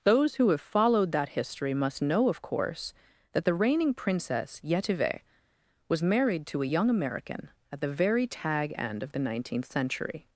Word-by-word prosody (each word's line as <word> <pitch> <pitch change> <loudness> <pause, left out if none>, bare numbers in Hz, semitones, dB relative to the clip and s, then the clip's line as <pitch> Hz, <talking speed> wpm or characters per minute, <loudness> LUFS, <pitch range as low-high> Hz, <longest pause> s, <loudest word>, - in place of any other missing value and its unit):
Those 265 +9 +5
who 250 -5 +5
have 155 -5 +2
followed 210 -4 +4
that 145 -2 0
history 135 -1 -3
must 135 0 -1
know, 165 - +3
of - - 0
course, - - -4 0.4
that - - 0
the 180 - +4
reigning 270 - +3
princess, 185 -7 -3
Yetive, 180 +5 0 0.7
was 165 0 0
married 200 - +2
to 145 - -3
a 135 - 0
young 165 - +2
American 185 - -3 0.2
at 145 - -11
the 145 - -1
very 205 - +2
tag 150 -8 -2
end 105 -3 -4
of 135 - -8
the 140 - -3
nineteenth 125 0 -4
century. 130 -3 -3
170 Hz, 175 wpm, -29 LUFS, 140-220 Hz, 0.7 s, Those